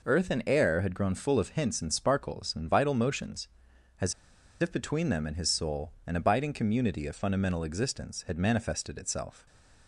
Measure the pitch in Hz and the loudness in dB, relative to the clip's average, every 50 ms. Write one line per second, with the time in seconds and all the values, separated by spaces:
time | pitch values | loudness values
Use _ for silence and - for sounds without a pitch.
0 | _ 120 127 170 185 - 165 123 - - 127 151 127 87 80 87 98 98 90 - | _ 2 2 2 2 2 -2 -2 2 2 4 4 4 4 4 2 2 0 0 0
1 | 101 95 90 - - 139 139 113 90 - - 156 151 110 - - - 82 - - | 0 0 0 0 0 2 2 2 2 2 -2 -2 0 0 -2 -4 -4 -4 -4 0
2 | - 127 139 139 - - - - - - - - 80 80 - 107 139 147 143 117 | 2 2 2 2 -2 -6 -8 -6 -8 -8 -6 -6 0 2 4 4 4 4 2 2
3 | 113 139 135 - - - - - - - - - - - - - _ _ _ - | 2 2 0 -4 -6 -8 -10 -12 -14 -16 -18 -20 -20 -20 -20 -20 _ _ _ -4
4 | 98 92 - - - - - - - - - - 165 175 - 139 - - 143 156 | -2 -2 -2 -6 -12 -20 -20 -20 -20 -20 -4 -4 -4 -2 -2 -6 -2 -2 -2 0
5 | 175 156 98 78 76 76 76 85 82 - - - 85 78 73 71 73 - - - | 0 0 0 0 0 -2 -4 -2 -2 -2 0 0 0 -2 -2 -4 -6 -8 -12 -14
6 | - - 85 87 101 107 104 123 147 151 139 - 120 104 107 127 127 104 85 80 | -8 -4 -4 2 4 4 4 4 2 -2 -2 0 0 2 2 2 2 0 0 -2
7 | 73 71 - - - 98 95 95 95 92 90 82 82 78 76 92 127 135 - - | -6 -6 -4 -2 -2 0 2 2 2 2 2 0 -2 -2 -2 -2 -2 -2 -2 -6
8 | 65 - - - - - 85 80 92 107 120 107 - - 85 - - - 71 - | -10 -10 -10 -10 -6 -6 -2 0 2 2 2 2 0 -2 -4 -4 -6 -8 -10 -8
9 | - - - - - - - - - - - - - - - _ - | -8 -6 -6 -6 -6 -8 -12 -20 -20 -20 -20 -20 -20 -20 -20 _ -20